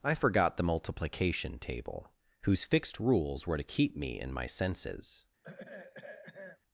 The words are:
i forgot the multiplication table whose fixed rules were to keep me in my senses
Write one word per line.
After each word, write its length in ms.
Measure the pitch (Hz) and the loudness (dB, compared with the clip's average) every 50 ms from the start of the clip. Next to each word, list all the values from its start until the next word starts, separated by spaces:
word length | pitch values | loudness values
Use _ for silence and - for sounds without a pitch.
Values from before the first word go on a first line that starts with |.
| - | 2
i 120 | 139 156 | 0 0
forgot 420 | - - 123 92 104 90 82 - | 4 2 4 6 6 6 6 4
the 60 | - 87 | 2 2
multiplication 960 | 85 82 80 - - - - 85 76 - - 95 87 82 - - - - - | 2 2 2 0 -2 -2 -2 -4 -4 0 0 0 0 2 0 -4 -6 -8 -8
table 520 | - - 64 58 - - 50 - - - _ _ _ _ _ _ - | -8 -6 -6 -6 -6 -6 -8 -8 -10 -12 _ _ _ _ _ _ 2
whose 220 | 101 98 - - | 4 4 4 4
fixed 340 | - - 160 - - - - | 4 2 2 4 0 -2 0
rules 460 | 110 127 131 95 76 71 71 69 - | 2 4 4 4 4 2 -2 -2 -2
were 120 | 87 80 | 0 -2
to 60 | 73 71 | -2 -2
keep 320 | - - - 147 - - | -4 2 2 2 2 2
me 240 | 73 71 65 57 50 | -4 -6 -4 -4 -6
in 140 | - 65 - | -6 -4 -4
my 140 | - 62 | -4 -2
senses 800 | - - - 92 92 90 - - - - - - - - - - _ _ _ _ - - - - - - 196 180 - _ - - - - - - - - 196 - 285 - _ _ _ | -2 0 0 0 0 0 -2 -4 -4 -6 -6 -8 -8 -10 -10 -12 _ _ _ _ -18 -16 -16 -16 -16 -16 -16 -16 -16 _ -16 -16 -16 -16 -16 -18 -18 -16 -16 -16 -16 -18 _ _ _